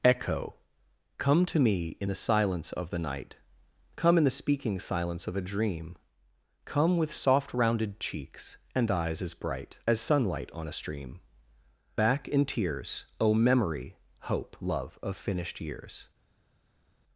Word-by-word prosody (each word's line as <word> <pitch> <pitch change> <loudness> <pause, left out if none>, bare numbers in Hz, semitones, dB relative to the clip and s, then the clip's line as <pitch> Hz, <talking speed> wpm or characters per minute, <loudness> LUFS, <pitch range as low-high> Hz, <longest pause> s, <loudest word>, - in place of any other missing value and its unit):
ECHO. 125 0 +3 0.6
Come 150 +6 +5
to 170 - +1
me 95 - +2
in 100 - -1
the 100 - -1
silence 100 -7 +3
of 90 -2 -5
the 85 - -3
night; 70 -5 -5 0.6
Come 170 +1 +6
in 165 - +6
the 135 -1 +4
speaking 135 -9 0
silence 85 -1 -3
of 90 - -4
a 100 - 0
dream; 90 -4 -3 0.7
Come 165 +5 +3
with 160 -2 +1
soft 140 +1 +3
rounded 115 -4 +1
cheeks 75 -9 -6
and 120 -3 +2
eyes 85 -3 0
as 90 -2 -2
bright - - -6
As 115 -1 +4
sunlight 125 - +2
on 80 -1 -6
a - - -9
stream; 70 -4 -6 0.8
Back 120 +6 +3
in 145 0 +3
tears, 85 - -2 0.2
O 110 -1 +5
memory, 115 - +2 0.2
hope, - - -4
love - - -3
of 100 0 -4
finished 90 -3 -4
years. - - -7
105 Hz, 145 wpm, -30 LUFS, 85-130 Hz, 0.8 s, Come